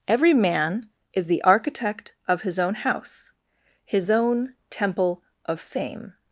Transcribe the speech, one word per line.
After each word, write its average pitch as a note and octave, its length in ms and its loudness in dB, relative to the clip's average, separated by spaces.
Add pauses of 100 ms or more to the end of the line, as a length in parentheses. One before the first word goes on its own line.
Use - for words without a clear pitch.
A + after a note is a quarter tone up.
Every D4 260 4
man F3+ 560 0 (240)
is F3+ 140 -2
the E3+ 160 0
architect - 720 0 (120)
of F3+ 140 0
his F3+ 160 -4
own F3+ 160 0
house, - 580 -6 (520)
his F#3+ 260 0
own A#3+ 440 0 (160)
temple F#3 520 0 (220)
of D#3+ 160 -4
fame. - 560 -8 (180)